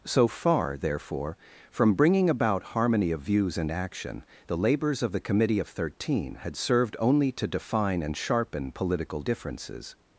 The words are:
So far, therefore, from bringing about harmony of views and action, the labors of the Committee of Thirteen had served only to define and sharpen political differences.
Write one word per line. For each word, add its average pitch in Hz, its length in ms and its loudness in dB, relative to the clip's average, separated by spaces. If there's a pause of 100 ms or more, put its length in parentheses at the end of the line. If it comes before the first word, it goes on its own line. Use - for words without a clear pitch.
So 123 220 4
far, 107 500 0
therefore, 73 600 -4 (320)
from 110 240 4
bringing 175 340 4
about 113 480 0
harmony 113 360 2
of 78 100 -2
views 98 360 2
and 80 120 0
action, 80 560 -6 (220)
the 85 100 -2
labors 139 460 0
of 101 80 -2
the 95 80 -2
Committee 107 400 2
of 85 80 -4
Thirteen 82 680 -4
had 80 200 -10
served 120 440 0
only 135 340 2
to - 140 -4
define 95 540 -2
and 76 140 -2
sharpen 78 560 -2
political 80 520 -4
differences. - 760 -6 (240)